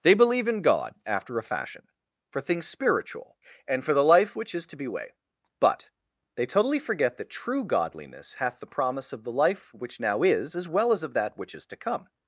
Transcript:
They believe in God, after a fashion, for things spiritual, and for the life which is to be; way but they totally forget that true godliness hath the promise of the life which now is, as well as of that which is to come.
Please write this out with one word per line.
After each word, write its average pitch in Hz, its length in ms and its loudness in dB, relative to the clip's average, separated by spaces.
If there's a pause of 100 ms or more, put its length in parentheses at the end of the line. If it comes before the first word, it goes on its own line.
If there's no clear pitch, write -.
They 180 100 8
believe 240 340 4
in 220 140 -2
God, 85 340 2 (100)
after 107 320 -4
a 110 60 -2
fashion, - 440 -8 (440)
for 135 100 -6
things 170 260 -4
spiritual, - 720 -2 (300)
and 131 160 -2
for 151 100 0
the 139 100 6
life 180 340 6
which 226 180 -6
is 170 140 -6
to 151 100 -14
be; 135 100 -6
way 82 260 -8 (460)
but - 300 2 (460)
they 123 100 -2
totally 247 340 0
forget 151 380 -2
that - 120 -10
true 254 360 -4
godliness 80 720 -4
hath 127 240 -6
the - 80 -16
promise 135 460 -4
of 113 100 -12
the 120 80 -8
life 139 420 0
which 120 260 -12
now 110 240 0
is, 147 320 0
as 175 140 -6
well 214 220 0
as 175 120 0
of 135 100 -10
that 107 240 -2
which - 180 -10
is - 100 -16
to - 120 -16
come. 214 320 -6 (180)